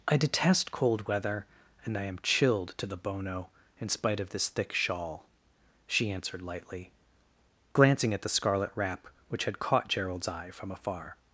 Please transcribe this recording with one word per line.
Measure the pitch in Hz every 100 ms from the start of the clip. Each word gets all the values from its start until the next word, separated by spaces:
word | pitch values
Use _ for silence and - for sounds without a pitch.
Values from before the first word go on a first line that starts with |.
| -
I | 151
detest | 151 - 170 185 -
cold | - 123 110 104
weather, | 101 104 104 - - _ _
and | - 104
I |
am | 98 95
chilled | - - 135 107 90 -
to | 101
the | 92
bono, | 101 98 95 92 90 _ _ _
in | 110
spite | - 113 104
of | 95
this | 98 -
thick | - 101
shawl,' | - - 90 85 92 - _ _ _ _ _ -
she | - 110
answered | 95 - 90
lightly, | 90 87 - 92 92 _ _ _ _ _ _ _ _
glancing | - 139 139 117
at | 101
the | -
scarlet | - 110 98 98 -
wrap | 98 90 - _ _
which | -
had | - 101
caught | - 131 -
Gerald's | - 95 90 90
eye | 85 90
from | - 101
afar. | 92 - 90 82 - _